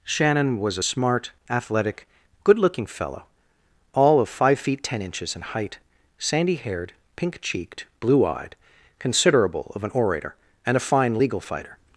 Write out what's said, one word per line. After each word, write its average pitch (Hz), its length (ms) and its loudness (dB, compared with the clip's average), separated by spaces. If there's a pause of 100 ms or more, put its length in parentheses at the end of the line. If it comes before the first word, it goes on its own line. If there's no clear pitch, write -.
Shannon 147 560 0
was 98 180 -2
a 92 60 -4
smart, 123 500 -2 (180)
athletic, 110 580 -2 (360)
good 240 140 8
looking 175 280 0
fellow, - 400 -8 (680)
all 143 260 6
of 110 100 0
five 135 300 2
feet 135 240 -4
ten 113 180 -6
inches 90 340 -8
in 87 60 -12
height, - 380 -8 (380)
sandy 170 380 0
haired, 92 380 -8 (220)
pink 175 260 -6
cheeked, - 440 -8 (140)
blue 123 260 4
eyed, - 300 -6 (420)
considerable 107 760 2
of 101 80 -6
an 104 100 -6
orator 95 420 -2 (300)
and 123 120 2
a - 20 4
fine 127 380 2
legal 113 220 2
fighter. - 380 -10 (180)